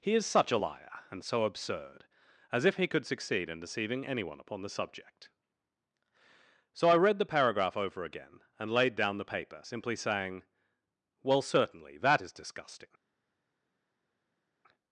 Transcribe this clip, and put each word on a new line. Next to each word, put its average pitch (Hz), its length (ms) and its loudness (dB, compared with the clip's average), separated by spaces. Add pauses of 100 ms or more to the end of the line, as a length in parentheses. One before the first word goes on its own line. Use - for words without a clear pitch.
He 208 140 0
is 214 100 2
such - 260 4
a 123 60 4
liar; 73 360 -2 (200)
and 92 140 -12
so 117 180 -2
absurd, 82 640 -6 (480)
as 123 120 0
if 185 120 4
he 185 100 0
could 147 180 -2
succeed 98 440 -4
in 82 100 -8
deceiving 113 480 -6
anyone 95 320 -6
upon 98 240 -10
the 101 60 -8
subject.' - 600 -10 (1400)
So - 140 2
I 170 80 10
read 196 240 6
the 202 60 0
paragraph 113 500 2
over 95 300 -4
again, 76 340 -14 (220)
and 110 100 -4
laid 123 240 4
down 101 220 0
the 101 80 -6
paper, 78 380 -8
simply 117 340 -6
saying, 95 460 -4 (800)
'Well, 135 180 4
certainly, 82 560 0
that 123 260 2
is 90 120 -12
disgusting!' - 560 -16 (2000)